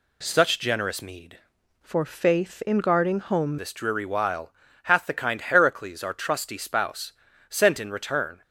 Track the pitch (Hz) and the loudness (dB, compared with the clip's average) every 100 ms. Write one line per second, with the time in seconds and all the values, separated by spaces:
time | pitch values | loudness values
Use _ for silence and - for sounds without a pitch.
0 | _ _ - - 170 - 123 113 101 - | _ _ 0 2 4 2 0 0 -2 -6
1 | 95 90 85 - _ _ _ _ _ 170 | -12 -14 -18 -20 _ _ _ _ _ -4
2 | 156 - 175 170 180 - - 214 190 170 | -4 0 2 2 0 -6 0 2 4 2
3 | 175 196 - 180 147 147 - - 113 107 | 2 0 0 0 0 -4 -8 -4 -2 -2
4 | 98 101 104 85 82 _ _ _ - 175 | -2 0 0 -2 -10 _ _ _ 2 2
5 | - - 123 113 - 175 151 - 101 85 | 2 -4 -4 -4 2 6 6 2 -12 -8
6 | 95 92 - 147 - 101 - 113 101 - | -8 -6 -4 -4 -4 -10 -4 -2 -2 -6
7 | - _ _ _ _ - 208 139 104 101 | -14 _ _ _ _ 4 4 4 -6 -6
8 | - 143 85 87 _ | -4 -4 -4 -10 _